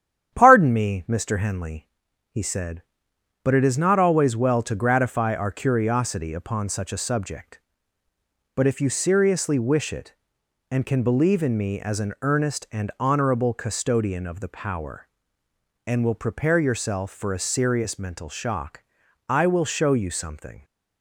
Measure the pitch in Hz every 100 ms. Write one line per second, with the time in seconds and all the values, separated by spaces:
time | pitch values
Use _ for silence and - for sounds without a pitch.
0 | _ _ _ - 247 254 147 113 104 98
1 | - 113 - 104 104 92 82 78 _ _
2 | _ _ _ 110 98 101 87 85 _ _
3 | _ _ _ _ 131 135 135 127 175 202
4 | 180 156 143 113 127 120 113 104 123 127
5 | 127 - 113 110 101 - 135 120 110 120
6 | 120 95 80 80 - 113 98 - 95 98
7 | - 120 92 65 - - _ _ _ _
8 | _ _ _ _ _ - 135 - 139 -
9 | 175 196 196 180 - 143 117 151 - 67
10 | - _ _ _ _ _ _ 131 131 135
11 | 117 123 170 202 147 110 98 98 104 104
12 | 104 - 139 147 147 - - 110 104 -
13 | 131 143 135 123 123 113 113 - - 117
14 | 104 92 90 87 90 - - 87 73 52
15 | _ _ _ _ _ _ _ _ - 120
16 | 117 110 117 - 151 170 139 117 - 95
17 | 98 - 101 92 - - 127 120 110 -
18 | 92 87 80 - 120 98 73 - _ _
19 | _ _ - 135 180 180 156 - 151 131
20 | 92 - 82 76 60 53 _ _ _ _